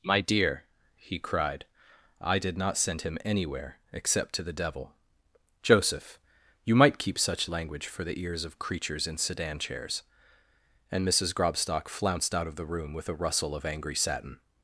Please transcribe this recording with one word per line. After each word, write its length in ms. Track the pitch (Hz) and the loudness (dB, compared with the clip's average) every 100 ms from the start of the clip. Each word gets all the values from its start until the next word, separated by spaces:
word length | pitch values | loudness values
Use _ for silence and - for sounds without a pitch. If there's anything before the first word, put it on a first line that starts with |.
"My 160 | 95 101 | 4 4
dear," 460 | - 107 87 71 _ _ _ _ | 6 4 4 0 _ _ _ _
he 240 | - 90 | -8 -8
cried, 460 | - 85 76 71 - _ - - _ _ | -2 0 0 -4 -14 _ -20 -20 _ _
"I 180 | - 95 | -2 0
did 180 | 95 87 | 0 -2
not 200 | 95 - | -2 0
send 240 | - 82 | -2 -2
him 160 | - 78 107 | -4 -4 0
anywhere 540 | 104 82 67 69 - _ | 0 0 -4 -8 -14 _
except 420 | - - 104 - - | -6 0 0 0 -6
to 80 | |
the 100 | 87 | -6
devil." 400 | 80 82 71 - _ _ _ _ _ _ _ | -4 -4 -4 -12 _ _ _ _ _ _ _
"Joseph! 580 | - 107 - - - - _ _ _ _ | 8 8 8 -4 -10 -20 _ _ _ _
You 100 | - | 4
might 260 | 117 143 - | 8 8 8
keep 200 | - - | -4 0
such 300 | - - - | 0 0 -2
language 380 | 85 80 73 - | -2 -4 -8 -8
for 180 | - 85 | -6 -6
the 120 | - | -4
ears 280 | 87 85 80 | -4 -4 -6
of 140 | - | -8
creatures 480 | - 90 - 76 82 | -6 -4 -4 -4 -4
in 100 | 78 | -2
sedan 420 | - 87 80 76 | -4 -2 -4 -4
chairs." 440 | - - - - - _ _ _ _ _ _ _ _ | -6 -8 -6 -8 -8 _ _ _ _ _ _ _ _
And 140 | 95 | -2
Missus 300 | 92 - 90 | 2 2 0
Grobstock 560 | - 87 80 - 80 - | 2 2 2 -2 -2 -4
flounced 440 | - 98 90 - | -2 -2 0 -2
out 140 | 87 82 | -2 -4
of 80 | 78 | -6
the 100 | 78 | -6
room 280 | 85 76 | -6 -4
with 160 | 78 - | -6 -6
a 40 | |
rustle 400 | 82 85 - 78 | -2 0 0 -2
of 120 | 73 78 | -4 -4
angry 300 | 76 76 71 | -4 -4 -2
satin. 440 | - 65 - 65 _ _ | -2 -2 -8 -16 _ _